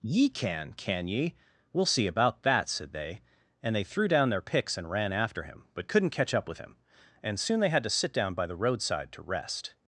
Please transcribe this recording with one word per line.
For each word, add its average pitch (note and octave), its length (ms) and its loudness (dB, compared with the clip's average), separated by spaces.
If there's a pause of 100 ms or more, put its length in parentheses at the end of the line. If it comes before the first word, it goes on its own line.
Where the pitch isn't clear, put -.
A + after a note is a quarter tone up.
"Ye G#3+ 280 4
can, D#2 440 -4
can F2+ 340 -2
ye? C3 280 0 (380)
We'll F#3 120 2
see A2+ 220 2
about A2+ 360 2
that," C3 260 4
said D#2 220 -6
they; D#2 300 -6 (400)
and A2+ 140 0
they G#2 80 0
threw G#3 240 -2
down D3 220 4
their G2 120 0
picks - 360 0
and E2+ 120 -8
ran G2 240 0
after G#2 300 -2
him, - 300 -14
but F2+ 140 -6
couldn't F#3+ 220 4
catch - 240 0
up G#2+ 140 2
with - 100 -6
him, - 200 -16 (440)
and G#2 180 -2
soon A3+ 200 0
they G3+ 100 4
had D3+ 140 2
to A2 60 -4
sit - 220 0
down G2 220 0
by F2 140 -2
the F2 80 -6
roadside F#2 560 -2
to - 100 -16
rest. - 540 -6 (200)